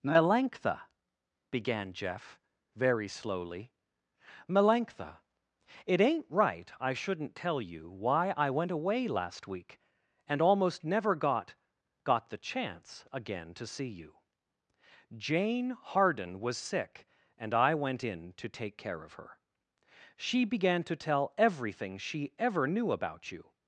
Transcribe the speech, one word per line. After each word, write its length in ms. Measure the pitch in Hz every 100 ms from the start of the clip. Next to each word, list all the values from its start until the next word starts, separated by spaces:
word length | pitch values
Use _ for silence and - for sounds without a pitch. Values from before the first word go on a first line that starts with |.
"Melanctha," 760 | 139 165 165 233 262 - 104 - - _ _ _ _ _ _
began 420 | 127 107 110 98
Jeff, 460 | 92 95 95 - - _ _ _
very 320 | 110 127 117 101
slowly, 640 | - 110 95 87 87 113 _ _ _ _ _ - - -
"Melanctha, 680 | 196 202 233 233 - 80 - _ _ _ _ _ -
it 160 | - 180
ain't 240 | 233 330 -
right 440 | 175 180 85 90 -
I 140 | 131
shouldn't 420 | 131 - 170 143
tell 260 | - 175 147
you 260 | 92 82 82
why 440 | 95 113 151 185
I 140 | 147 143
went 220 | 135 170
away 360 | 165 170 240 240
last 380 | 104 87 -
week 340 | - 92 - - _ _ _ _
and 160 | - 147
almost 420 | 170 196 185 -
never 300 | 156 208 208
got 400 | 165 147 120 - - _ _ _ _
got 260 | - 120 _
the 80 | 107
chance 680 | - 262 180 85 - - -
again 420 | 135 113 92 82
to 140 | 87 113
see 220 | - 131
you. 280 | 92 78 _ _ _ _ _ _ _ _ - _
Jane 540 | 113 123 160 208 247 247
Harden 680 | 240 - 190 190 135 90 95
was 180 | 117
sick, 500 | 123 - 185 90 - _ _ _ _
and 160 | 110
I 220 | 117 131
went 260 | 156 139 127
in 300 | 120 87 87 -
to 100 | 117
take 300 | - 107 -
care 260 | 107 85
of 100 | 80
her. 260 | - - - _ _ _ _ _ - -
She 300 | _ - 247
began 400 | 226 226 185 175
to 100 | 160
tell 380 | 165 - 143 139 -
everything 600 | 220 156 113 92 98 98
she 340 | - 156 143 -
ever 300 | 240 180 135
knew 260 | 196 220
about 400 | 98 82 85 -
you. 180 | 87 - _